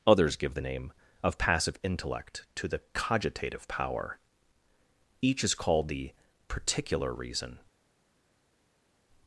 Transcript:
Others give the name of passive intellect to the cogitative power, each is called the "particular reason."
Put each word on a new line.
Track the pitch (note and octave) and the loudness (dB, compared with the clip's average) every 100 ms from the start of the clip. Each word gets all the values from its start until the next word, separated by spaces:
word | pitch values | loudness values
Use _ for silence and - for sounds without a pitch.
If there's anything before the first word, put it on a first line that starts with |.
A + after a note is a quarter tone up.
| - | 8
Others | G2+ D#2 | 8 8
give | - C#2+ | 2 -4
the | C2+ | -4
name | C2 C2 C2 - _ _ | -4 -6 -8 -16 _ _
of | F#2 - | -2 2
passive | - E2 - - | 2 2 0 -4
intellect | F#2+ F2+ C#2 B1 - - - | -4 -2 -4 -6 -8 -16 -14
to | - F2 | -8 -4
the | D#2 _ | -6 _
cogitative | - - A2+ D2 - - - - | -6 0 0 0 -4 -8 -8 -8
power, | - - - - - _ _ _ _ _ _ _ _ _ _ | -4 -2 -4 -6 -12 _ _ _ _ _ _ _ _ _ _
each | C3 C3+ | 0 2
is | G#2 | 0
called | - - D#2+ D#2 | 0 2 2 2
the | C#2+ C2 _ _ _ _ | -6 -8 _ _ _ _
"particular | - - - - C#2 C2+ | -4 -2 -4 -2 -2 -2
reason." | A#1+ B1 A#1 B1+ - - _ _ _ _ _ _ _ _ _ _ _ _ _ _ - | -4 -6 -6 -8 -14 -20 _ _ _ _ _ _ _ _ _ _ _ _ _ _ -20